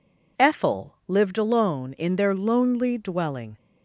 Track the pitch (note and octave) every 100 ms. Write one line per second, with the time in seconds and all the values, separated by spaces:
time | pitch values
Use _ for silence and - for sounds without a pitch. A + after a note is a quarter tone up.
0 | _ _ _ - C#4+ - D3+ F#2+ - _
1 | - F#3+ G3+ G3+ G#3+ A#3 G#3 C#3+ C3 -
2 | E3 F#3 G3+ F#3+ G#3 A#3+ B3 A#3+ B3 A#3+
3 | G#3 F3 D#3+ C3+ A2 G#2+ _ _